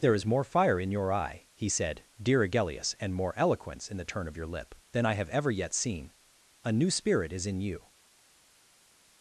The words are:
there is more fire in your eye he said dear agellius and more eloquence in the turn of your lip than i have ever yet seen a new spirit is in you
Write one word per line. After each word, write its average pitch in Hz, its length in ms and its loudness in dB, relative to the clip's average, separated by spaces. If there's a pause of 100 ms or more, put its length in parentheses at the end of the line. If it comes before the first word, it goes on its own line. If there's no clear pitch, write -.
there 123 140 6
is 95 100 0
more 123 180 2
fire 156 360 2
in 92 120 0
your 98 220 2
eye 95 400 -2
he 107 160 -2
said 85 360 -2 (140)
dear 123 220 4
agellius 95 580 0
and 98 140 -2
more 92 240 -2
eloquence 117 540 -2
in 101 60 -6
the 87 60 -6
turn 87 240 -6
of 76 80 -10
your 82 120 -6
lip 80 260 -8 (200)
than 117 120 2
i 110 80 2
have 98 160 -2
ever 143 220 0
yet 92 240 -2
seen 82 360 -4 (520)
a 117 80 0
new 131 180 4
spirit 117 420 0
is 90 140 -6
in 95 160 -2
you 95 240 -4 (1400)